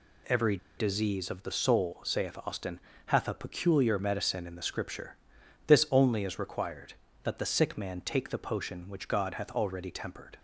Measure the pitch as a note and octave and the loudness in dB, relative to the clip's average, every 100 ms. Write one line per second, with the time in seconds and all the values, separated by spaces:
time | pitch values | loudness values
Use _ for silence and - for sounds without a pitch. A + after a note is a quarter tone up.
0 | _ - - A#2+ A2+ G2 - - G#2+ G2 | _ -20 -2 2 2 0 -4 -2 0 2
1 | G#2+ G2 F2+ F#2 F#2 - - A2+ F2+ - | 0 0 -4 -6 -6 -2 4 4 2 -4
2 | - - F#2 - - - F#2+ E2+ - - | -4 -4 -4 -6 -8 -6 -8 -8 -14 -20
3 | - C3+ - G2+ - - F3 D3+ A#2+ G2+ | 0 0 2 -6 -8 0 4 6 4 2
4 | G2+ G2+ - F#2 F2 E2+ - - F2+ - | 0 0 -2 -4 -8 -8 -6 -4 -6 -8
5 | - - _ - - - - D3 - C3+ | -12 -16 _ -20 -20 -20 6 6 8 6
6 | C3+ A2 G2 - G2 - F2+ D2+ - - | 6 4 -2 -4 -6 -4 -6 -6 -16 -20
7 | _ _ - - - - D#3 - F#2+ F#2 | _ _ -6 -4 -4 0 0 0 -6 -6
8 | - C3+ - A2+ - G#2+ - F2+ F2+ G2 | -2 -4 -2 -8 -4 -4 -4 -8 -10 -12
9 | - G#2+ F#2+ F2 G#2 B2 G2+ F#2 F2+ - | -4 -2 -2 -6 -6 -2 -2 -4 -8 -8
10 | F#2+ - - - | -10 -12 -18 -20